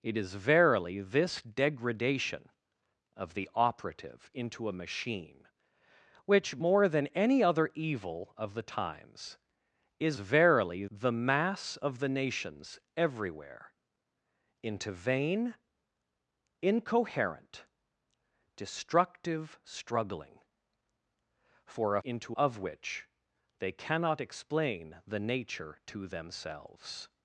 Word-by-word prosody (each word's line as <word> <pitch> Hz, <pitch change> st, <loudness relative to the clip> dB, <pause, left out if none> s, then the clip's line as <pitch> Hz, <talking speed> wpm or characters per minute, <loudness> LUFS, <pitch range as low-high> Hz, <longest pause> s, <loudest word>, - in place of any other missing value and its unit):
It 115 Hz, 0 st, -3 dB
is 95 Hz, -4 st, -4 dB
verily 100 Hz, -, +6 dB
this 150 Hz, -, +1 dB
degradation 120 Hz, 0 st, 0 dB, 0.7 s
of -, -, -9 dB
the 95 Hz, -1 st, -4 dB
operative 115 Hz, -, -1 dB
into 120 Hz, -2 st, -6 dB
a 105 Hz, -, -3 dB
machine, 90 Hz, +1 st, -7 dB, 0.8 s
which, 200 Hz, 0 st, +5 dB
more 195 Hz, +4 st, +6 dB
than 150 Hz, -5 st, +1 dB
any 225 Hz, -, +4 dB
other 160 Hz, -2 st, +5 dB
evil 125 Hz, -, -5 dB
of 110 Hz, -2 st, -7 dB
the 115 Hz, -, -5 dB
times, -, -, -8 dB, 0.6 s
is 155 Hz, -3 st, 0 dB
verily 100 Hz, -, +6 dB
the 110 Hz, +5 st, 0 dB
mass 135 Hz, +11 st, +1 dB
of 140 Hz, -3 st, -4 dB
the 140 Hz, -, +1 dB
nations 130 Hz, -, -3 dB, 0.2 s
everywhere 105 Hz, -, -3 dB, 0.9 s
into 105 Hz, -2 st, -5 dB
vain, 150 Hz, -, 0 dB, 1.1 s
incoherent, 230 Hz, +4 st, 0 dB, 0.9 s
destructive 170 Hz, -2 st, -1 dB
struggling 105 Hz, -8 st, -5 dB, 1.2 s
for 105 Hz, -3 st, -1 dB
a 100 Hz, -, +1 dB
into 120 Hz, -2 st, -7 dB
of 140 Hz, -7 st, +2 dB
which 95 Hz, -, -7 dB, 0.5 s
they 95 Hz, -, -3 dB
cannot 160 Hz, -, 0 dB
explain 115 Hz, -, -3 dB
the 105 Hz, +1 st, -4 dB
nature 105 Hz, -9 st, -4 dB
to 100 Hz, -3 st, -9 dB
themselves. 85 Hz, -1 st, -10 dB
120 Hz, 100 wpm, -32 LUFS, 100-155 Hz, 1.2 s, verily